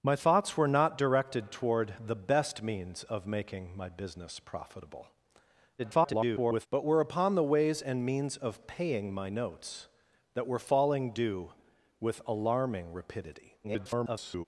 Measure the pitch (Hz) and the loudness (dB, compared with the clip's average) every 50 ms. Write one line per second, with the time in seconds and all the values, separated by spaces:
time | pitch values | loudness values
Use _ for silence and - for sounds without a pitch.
0 | - 135 143 139 - 165 170 202 202 - - - 156 143 139 143 156 160 160 135 | 4 2 2 4 6 6 6 6 4 2 2 2 4 6 6 6 6 4 4 2
1 | 139 135 131 131 135 - - 123 107 104 - - 131 120 117 113 110 104 95 - | 2 4 4 4 2 2 -4 -4 -4 -4 -8 -4 0 0 2 2 0 -2 -4 -12
2 | 113 110 113 104 92 92 139 151 139 - - - 104 113 110 98 90 92 87 - | -6 -6 -6 -6 0 2 2 2 2 0 -6 -6 -4 -4 -4 -4 -6 -8 -12 -14
3 | - - 117 104 90 104 107 104 101 - - 95 92 87 90 98 92 90 87 98 | -8 -6 -6 -6 -4 -4 -4 -4 -4 -6 -8 -10 -10 -10 -10 -10 -10 -10 -8 -8
4 | 98 92 - 87 87 82 - - _ - - 85 - - - 95 85 76 76 64 | -10 -10 -8 -12 -14 -12 -14 -16 _ -10 -10 -10 -10 -10 -16 -18 -16 -14 -16 -16
5 | - - _ _ _ _ _ - _ _ _ _ _ _ _ - 123 107 - 165 | -16 -18 _ _ _ _ _ -20 _ _ _ _ _ _ _ -10 -10 2 4 4
6 | 165 - 143 107 117 120 110 113 123 117 113 113 - _ - 143 139 151 156 160 | 4 4 4 2 2 2 2 2 2 2 2 0 -2 _ -2 0 2 4 4 4
7 | 151 156 - 175 185 196 202 180 156 139 151 151 156 156 156 151 - 139 127 127 | 4 2 0 0 2 2 4 2 4 4 4 4 4 4 2 -2 -4 -4 -2 0
8 | 123 127 135 139 139 143 - - 135 117 104 - - - - - 175 170 135 104 | 0 0 0 0 -2 -4 -6 -4 -6 -6 -6 -6 -16 -14 -6 -4 -2 -2 -2 -2
9 | 101 101 98 98 98 95 101 117 120 95 80 - - - - - - _ _ _ | -2 -4 -6 -6 -6 -4 -4 -4 -4 -4 -6 -10 -14 -14 -14 -14 -18 _ _ _
10 | _ _ _ _ _ _ _ 123 120 127 123 117 - - 143 135 143 143 147 139 | _ _ _ _ _ _ _ -4 -2 0 -2 -2 2 4 6 6 6 6 4 0
11 | 131 123 107 113 117 110 98 92 87 80 - _ _ _ _ _ _ _ _ _ | -2 -2 0 0 0 0 0 -2 -6 -10 -14 _ _ _ _ _ _ _ _ _
12 | 110 117 110 - - - 110 107 107 113 120 127 131 127 110 92 87 85 85 90 | -2 -2 -2 -2 -4 -4 -4 0 2 2 2 2 0 0 -2 -6 -6 -8 -10 -12
13 | - - - 113 85 80 73 - - - _ _ - 107 104 107 95 - 123 120 | -12 -8 -10 -10 -10 -10 -16 -16 -20 -20 _ _ -8 -4 -4 -4 -2 -2 -2 -2
14 | 120 120 117 104 - - - 87 85 | 0 -2 -4 -6 -6 -8 -6 -6 -4